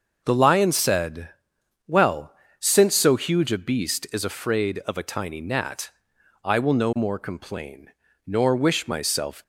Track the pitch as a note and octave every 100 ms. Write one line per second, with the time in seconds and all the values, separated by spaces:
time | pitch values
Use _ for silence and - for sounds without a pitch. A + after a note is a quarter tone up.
0 | _ _ - B2 C3+ F#3 G3 D3 - F#2
1 | E2 D#2+ E2 _ _ _ _ _ - E3+
2 | D3 D2+ - _ _ _ - - G3 -
3 | D3+ B2+ - E3+ D3 G#2 F2 B2+ E2 -
4 | - G#2+ G2 - A#2+ A2 G2+ G2 - F#2
5 | - - F#2+ D#2 E2+ B2+ C2+ - - _
6 | _ _ _ _ F#2+ A2 C3+ C3+ A2+ A#2+
7 | G#2+ G2+ - F2 - F#2 D2 C2+ D2 _
8 | _ _ - G#2 B2+ B2+ D3+ D#3+ - D#2+
9 | C#2+ - C#2+ -